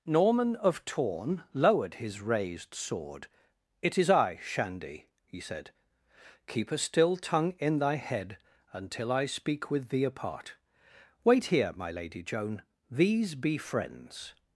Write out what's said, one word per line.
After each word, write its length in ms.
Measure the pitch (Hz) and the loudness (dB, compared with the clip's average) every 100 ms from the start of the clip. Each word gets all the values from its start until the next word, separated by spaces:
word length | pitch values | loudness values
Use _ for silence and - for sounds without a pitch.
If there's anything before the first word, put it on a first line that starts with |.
Norman 500 | - 156 202 240 240 | 4 6 6 6 2
of 280 | 226 190 160 | 2 2 2
Torn 600 | - - 117 85 117 180 - | -6 -2 -2 -2 -2 -4 -4
lowered 420 | 131 170 190 95 | 4 4 4 0
his 260 | - 110 98 | -6 -8 -6
raised 520 | 101 113 92 82 - | 0 0 0 -6 -12
sword. 540 | - - 95 73 71 - _ _ _ _ _ | -12 -6 -6 -6 -12 -16 _ _ _ _ _
"It 160 | 175 190 | -2 2
is 120 | 175 | 4
I, 280 | 180 104 85 | 6 4 -2
Shandy," 720 | - - 101 92 76 76 _ _ | -6 -4 -2 -4 -10 -14 _ _
he 140 | _ 90 | _ -14
said. 320 | - 78 73 _ _ _ _ _ - - - | -10 -10 -10 _ _ _ _ _ -20 -20 -6
"Keep 240 | 123 107 | -4 -2
a 60 | 156 | -2
still 380 | - - 170 | 0 4 4
tongue 380 | 180 - 165 170 175 | 2 0 0 0 0
in 200 | 147 151 | 0 2
thy 160 | 143 | 0
head 420 | 143 - 117 92 101 _ _ _ | -2 -4 -6 -6 -14 _ _ _
until 380 | 95 95 - 117 | -10 -8 -6 -2
I 140 | 131 | 0
speak 440 | 139 - - 147 - | -2 -4 -4 -4 -2
with 200 | 143 123 | -4 0
thee 140 | 135 | 0
apart. 520 | 135 131 95 73 - - _ _ _ - - _ | 0 -2 -8 -8 -14 -20 _ _ _ -20 -20 _
Wait 220 | 233 254 | 4 4
here, 260 | - 160 95 | 4 2 2
My 180 | 87 87 | -2 -8
Lady 320 | 87 85 87 | -6 -8 -10
Joan; 400 | 87 113 107 104 _ _ _ | -6 -4 -4 -6 _ _ _
these 460 | 120 190 220 208 | 2 4 4 0
be 220 | 143 156 151 | -2 -2 -2
friends." 760 | - 123 71 62 123 - - - _ | -2 -2 -2 -10 -16 -16 -16 -20 _